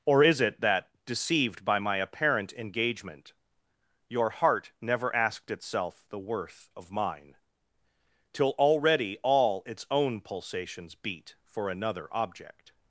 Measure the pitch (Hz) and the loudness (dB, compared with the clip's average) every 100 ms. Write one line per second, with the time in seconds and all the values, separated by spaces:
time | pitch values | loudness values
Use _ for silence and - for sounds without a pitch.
0 | - 139 156 147 110 - 110 92 - _ | 6 8 8 6 0 2 0 0 -2 _
1 | - 117 - 165 123 - 101 104 101 98 | -8 -6 -2 0 0 -2 0 0 0 -2
2 | 95 - 151 120 98 - 110 101 120 107 | -4 0 0 0 -2 -10 -8 -2 -2 -4
3 | 95 73 - _ _ _ _ _ _ _ | -12 -16 -20 _ _ _ _ _ _ _
4 | _ 120 110 - 160 110 - _ 113 120 | _ 0 0 2 2 2 -4 _ -2 -2
5 | 123 117 113 - - 101 - 104 87 - | 0 0 0 -2 -10 -10 -4 -4 -4 -10
6 | _ 104 98 110 - - - - 87 104 | _ -12 -6 -6 -6 -14 -20 -20 -8 -4
7 | 98 73 71 _ _ _ _ _ _ _ | -4 -6 -18 _ _ _ _ _ _ _
8 | _ _ _ - 139 - 143 156 156 156 | _ _ _ -2 -2 4 4 4 4 2
9 | 104 101 127 139 120 95 - 110 - 139 | 0 -2 2 4 4 0 -6 -12 -2 0
10 | 139 110 - 95 - 92 90 - 85 - | 0 -2 -8 -10 -6 -8 -8 -12 -16 -12
11 | 107 85 - - _ - 101 92 110 90 | -10 -10 -16 -20 _ -6 -6 -4 -4 -6
12 | 76 113 107 - 76 - - _ _ | -8 -6 -6 -8 -20 -20 -20 _ _